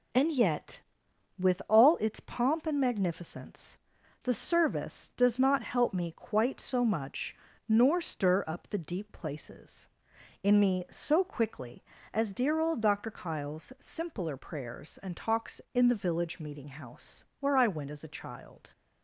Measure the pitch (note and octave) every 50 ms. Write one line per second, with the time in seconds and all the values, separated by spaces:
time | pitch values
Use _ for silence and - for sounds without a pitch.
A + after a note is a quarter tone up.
0 | _ _ _ B3 C#4+ E4 D4+ C4 A3 E3+ D3+ - _ - - - _ _ _ _
1 | _ _ _ _ _ _ _ - F#3 F#3 F3+ - - - G#3+ A3 A#3+ D4 E4+ -
2 | G#3 A3 - - - - - - A#3+ C4 D#4 E4 - D#4+ D4 C#4+ C4+ B3 A#3 G#3
3 | F#3+ F3 - - E3+ - - C3 C3 - - - - - - _ _ _ _ _
4 | _ _ _ _ _ B3+ A#3+ - - - E4+ E4+ E4+ C4+ E3 D3+ C#3+ D#3 - -
5 | - - _ - B3 B3 - - B3+ C4 C#4 C4+ A3+ - - B3+ B3 - - F3+
6 | E3+ E3+ - - - - - G#3 A3 C4 B3+ - - - - B3 B3 A3+ G3 D3+
7 | C3+ C#3 - - - - - _ - - - _ _ - A3 A3+ A#3+ C#4 D#4+ F4+
8 | E4 - - _ G3+ F3+ F3+ G3+ - - D#3+ - _ _ - G3 D#3+ - F3 F#3
9 | G#3 _ - - - D3+ D3 D3+ - - - - - - - - - _ _ _
10 | _ _ _ - - - - _ - G3+ G#3 G#3 G3+ F#3+ F#3 F#3 - - - -
11 | - - D4 F4+ F#4 - - - A3+ A3 - - B2+ A#2+ B2 - _ _ - -
12 | - - - G#3+ A3+ G3+ F#3+ - B3 C#4+ D#4+ D#4+ D#4+ E4 E4 A#3+ G#3 G#3+ G3+ G3+
13 | - A3+ - - - F3+ D#3 D3+ D3 C#3+ D3+ D#3+ - - - _ - - - -
14 | E4+ E4+ _ - F3 D#3+ C#3 C3 - - F3+ D3 B2 A#2+ A#2 - D3 - - -
15 | - F#3 E3+ - - - A3+ A3+ - - - - - _ _ B3 B3 A#3+ A#3+ G3+
16 | - F3+ E3 E3+ F3 E3 - - D3+ D3+ C#3+ D3 C3+ C#3 C3 D3 D3 A#2 B2+ -
17 | - - - - - _ _ _ - C#4 C#4+ C4 B3 A3 E3 D#3 C#3 C#3 D3+ C#3+
18 | - - - - - C#3 B2 A2 G#2+ A2 - - - - _ _ _ _ _ _